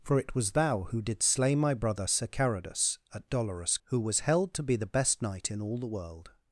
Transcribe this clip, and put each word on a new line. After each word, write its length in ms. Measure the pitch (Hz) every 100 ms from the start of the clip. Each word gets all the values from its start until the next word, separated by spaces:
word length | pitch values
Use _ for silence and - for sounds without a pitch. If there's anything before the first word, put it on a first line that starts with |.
For 180 | - 139
it 160 | -
was 160 | 131 101
thou 320 | 147 156 107
who 180 | 87 117
didst 280 | 107 107 -
slay 260 | - 131
my 180 | 143 147
brother 340 | 123 113 101 92
Sir 200 | - 117
Caradus 720 | - 131 101 - - - - _
at 160 | 101 -
Dolorous 480 | 131 110 90 85 -
Who 160 | _ 127
was 200 | 110 107
held 320 | - 170 190
to 80 | -
be 140 | 135 120
the 100 | 104
best 360 | 131 131 -
knight 280 | 107 95 -
in 100 | 104
all 160 | 104 120
the 100 | 123
world. 440 | 107 85 82 85 _ _